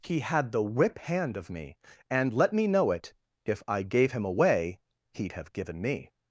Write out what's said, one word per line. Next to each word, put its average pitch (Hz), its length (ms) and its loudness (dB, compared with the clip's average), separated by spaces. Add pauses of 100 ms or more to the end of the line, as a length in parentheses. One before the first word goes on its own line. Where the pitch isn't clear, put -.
He 165 180 -2
had 139 300 -2
the 113 120 2
whip 120 340 2
hand 160 400 -4
of 85 140 -10
me, 78 260 -10 (320)
and 131 240 2
let 175 200 4
me 220 120 2
know 190 240 2
it; 87 240 -4 (320)
if 104 220 -2
I 101 160 -2
gave 120 300 2
him 107 120 -2
away, 92 540 2 (340)
he'd 95 200 -2
have 82 200 -10
given 85 260 -6
me!" 117 300 -4 (200)